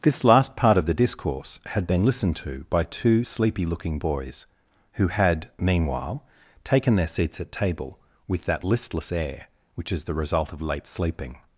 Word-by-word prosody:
This 150 -3 +3
last 130 +3 +7
part 110 -6 +6
of 90 - +3
the 85 - +1
discourse 120 - -1
had - - -2
been 90 +3 +2
listened 120 - +2
to 65 -1 -9
by 85 -1 +2
two 115 +3 +2
sleepy 110 -6 +1
looking 85 -2 -4
boys, 70 -4 -4 0.5
who 95 - +2
had, 85 -4 +1
meanwhile, 80 -8 -1 0.4
taken 130 -5 +4
their 85 -4 +2
seats 80 - -2
at - - -8
table 90 -6 -4 0.3
with - - -3
that 90 - -2
listless 95 -6 0
air 85 -3 -5 0.3
which - - -5
is - - -2
the - - -5
result 80 0 -1
of 80 - -12
late 75 -3 -5
sleeping. 75 -7 -5
85 Hz, 175 wpm, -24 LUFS, 80-110 Hz, 0.5 s, last